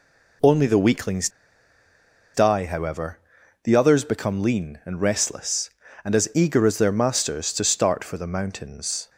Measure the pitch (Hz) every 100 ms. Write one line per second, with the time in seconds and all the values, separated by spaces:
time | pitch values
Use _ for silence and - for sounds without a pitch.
0 | _ _ _ _ 139 151 135 107 101 -
1 | - 95 - _ _ _ _ _ _ _
2 | _ _ _ - 107 101 90 85 82 78
3 | 82 - _ _ _ _ - 117 139 143
4 | - 110 107 98 104 113 80 73 - 90
5 | 101 104 - - - - - _ - -
6 | 101 107 101 160 170 131 110 - 101 104
7 | 123 127 - 76 - - 104 - 98 87
8 | - 87 87 92 95 - 71 69 - -
9 | -